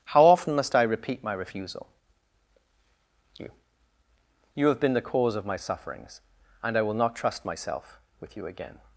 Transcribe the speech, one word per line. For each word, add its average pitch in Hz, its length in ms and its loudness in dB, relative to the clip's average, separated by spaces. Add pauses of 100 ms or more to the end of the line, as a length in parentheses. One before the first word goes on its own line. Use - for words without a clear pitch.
How 147 180 8
often 170 320 6
must 139 200 0
I 123 80 6
repeat 113 400 -2
my 110 100 -4
refusal. 95 540 -10 (1500)
You! - 120 -12 (1040)
You 143 120 2
have 139 120 4
been 135 140 2
the 120 80 2
cause 120 340 0
of 101 100 -6
my 98 120 -4
sufferings, - 640 -10 (420)
and 113 140 -2
I 110 60 2
will 107 120 -2
not 117 200 0
trust - 300 -6
myself - 540 -10 (200)
with - 160 -16
you 90 120 -10
again." - 360 -14 (140)